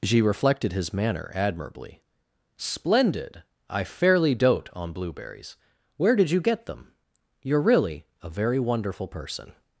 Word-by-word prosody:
She 115 +3 +4
reflected 115 +2 +1
his 90 -2 -4
manner 105 +3 -2
admirably. 95 -5 -5 0.6
"Splendid! - - 0 0.3
I - - -2
fairly 175 -5 +3
dote 125 +1 +2
on 85 -2 -8
blueberries. 90 -1 -10 0.4
Where 205 +11 +4
did 195 -8 +3
you 180 +1 +3
get 230 +4 0
them? - - -13 0.5
You're 145 +2 +2
really 80 - +2 0.2
a 85 - -10
very 110 +10 -1
wonderful 115 -6 -3
person. - - -10
115 Hz, 135 wpm, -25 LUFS, 95-150 Hz, 0.6 s, She